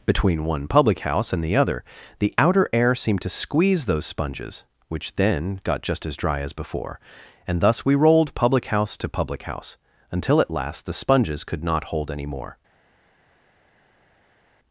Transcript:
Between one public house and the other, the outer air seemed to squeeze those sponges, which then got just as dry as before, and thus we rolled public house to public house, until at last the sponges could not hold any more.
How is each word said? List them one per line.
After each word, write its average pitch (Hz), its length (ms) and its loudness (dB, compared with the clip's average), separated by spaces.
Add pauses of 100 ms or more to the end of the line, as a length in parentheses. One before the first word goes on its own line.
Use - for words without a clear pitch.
Between 85 400 2
one 73 220 -2
public 131 320 4
house 82 320 -2
and 82 120 0
the 80 120 0
other, 98 280 0 (360)
the 101 180 0
outer 175 360 4
air 120 220 2
seemed 101 260 0
to 92 80 -6
squeeze 175 560 0
those 80 200 0
sponges, 64 580 -6 (240)
which - 280 -6
then 95 480 0
got 69 180 -2
just - 240 -4
as 73 120 -4
dry 73 240 -2
as 71 120 -6
before, - 460 -8 (480)
and 87 140 0
thus 107 240 4
we 139 100 4
rolled 156 400 4
public 123 300 2
house 104 320 -2
to - 120 -4
public 69 340 -4
house, - 340 -8 (340)
until 131 300 2
at - 100 0
last 76 340 -6
the 87 80 -4
sponges 104 500 2
could 78 200 -6
not 82 220 0
hold 76 260 -4
any 73 140 -6
more. 67 320 -8 (2250)